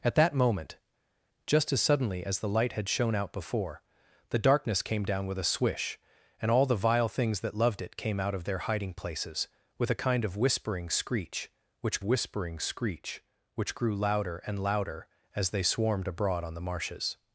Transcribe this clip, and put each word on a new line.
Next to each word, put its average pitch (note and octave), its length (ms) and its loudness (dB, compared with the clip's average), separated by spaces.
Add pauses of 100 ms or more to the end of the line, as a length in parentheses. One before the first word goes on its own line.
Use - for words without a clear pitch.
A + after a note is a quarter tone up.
At A#2+ 120 2
that D#3 180 6
moment, A#2 440 2 (680)
just D#3 260 2
as B2 80 2
suddenly A2+ 420 2
as G2 180 -4
the G#2+ 80 -2
light A2+ 240 2
had G#2 160 -2
shone A#2 260 2
out G2+ 180 -2
before, F#2+ 480 -4 (480)
the - 80 0
darkness B2 460 4
came G#2+ 200 -2
down G2 220 0
with F#2+ 140 -2
a F#2 40 -2
swish, - 560 0 (400)
and A2 120 0
all C3 160 6
the B2 80 4
vile A2+ 340 4
things A2+ 320 0
that G#2 160 -4
loved A2+ 240 2
it - 160 -10
came G#2 220 -2
out G2 160 0
of F2+ 80 -4
their F#2 160 -2
hiding G2+ 340 -2
places - 540 -6 (320)
with A#2 100 2
a A#2+ 60 2
kind B2 300 0
of F#2+ 120 -4
whispering G2+ 520 0
screech - 640 -4 (300)
which - 240 -2
whispering F#2+ 540 -2
screech - 640 -6 (320)
which - 200 -2
grew A2 200 2
louder G2+ 500 0
and G2+ 140 -2
louder G2 480 -2 (280)
as G2+ 160 -2
they G2 120 0
swarmed G#2 440 0
abroad F2+ 360 0
on E2 120 -8
the E2+ 60 -6
marshes. F2 560 -6 (180)